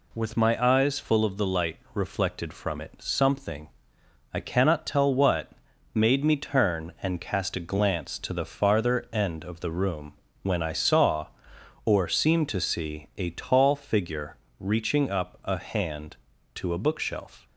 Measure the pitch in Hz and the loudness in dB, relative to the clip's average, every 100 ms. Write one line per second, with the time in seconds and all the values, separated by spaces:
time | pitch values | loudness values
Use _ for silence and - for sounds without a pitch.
0 | _ 113 113 - 113 117 123 131 143 139 | _ -4 -2 2 2 4 2 4 2 -2
1 | - 110 107 98 98 92 85 - _ 104 | 0 2 2 0 0 0 -2 -6 _ -4
2 | 92 - 92 - 82 - 82 76 78 - | -4 0 -2 -2 -10 -6 -6 -6 -10 -12
3 | - - 135 139 - 76 76 _ _ _ | -8 2 2 2 -4 -8 -12 _ _ _
4 | _ _ _ - - 127 139 - - 143 | _ _ _ -8 0 4 4 2 0 2
5 | 139 131 139 82 - - _ _ _ 110 | 2 4 4 2 -4 -18 _ _ _ 2
6 | 113 139 151 151 - 139 98 82 80 - | 4 4 2 0 0 2 2 0 -8 -6
7 | 95 87 - 98 92 92 85 98 104 87 | -4 -4 -2 -4 -2 -6 -2 0 2 0
8 | - - - 85 80 - 101 107 117 123 | -6 -12 -6 -6 -6 0 2 4 2 -2
9 | - 113 95 80 85 85 85 85 95 78 | -2 -2 -2 -4 -10 -6 -4 -2 -2 -2
10 | 76 - _ _ 95 87 80 80 - 156 | -10 -16 _ _ -2 -2 -2 -2 0 2
11 | 120 78 - _ - - - _ - 101 | 2 0 -8 _ -20 -20 -20 _ 0 2
12 | 85 - 156 165 151 95 - - 78 76 | 2 0 2 2 0 -2 -4 -4 -6 -8
13 | - - 87 - - 131 139 143 - 104 | -12 -6 -6 -6 2 4 4 0 0 0
14 | 82 76 73 - _ _ 92 110 110 147 | 0 -6 -8 -14 _ _ -2 -2 0 0
15 | 139 95 90 - - 90 - 110 85 76 | 2 -2 -4 -8 -4 -4 -2 -2 -2 -4
16 | 78 - _ _ _ - 90 87 131 156 | -10 -16 _ _ _ -6 -4 0 -2 -2
17 | - 80 - - _ | -6 -8 -12 -20 _